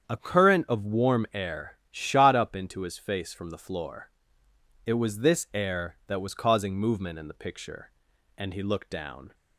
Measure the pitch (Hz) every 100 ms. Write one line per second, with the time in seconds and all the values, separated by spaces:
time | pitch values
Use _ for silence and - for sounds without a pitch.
0 | - 117 - 180 190 185 - 113 101 110
1 | 127 123 107 101 90 76 73 - _ -
2 | - 139 139 127 110 95 92 95 90 -
3 | - 98 82 - 87 82 - 92 78 -
4 | - _ _ _ _ _ _ _ - 117
5 | 113 104 139 170 - 104 98 90 85 -
6 | - 98 95 - 117 110 101 95 110 107
7 | 92 80 78 - 92 - - - - _
8 | _ _ _ - 98 95 101 101 - 85
9 | 73 65 67 _ _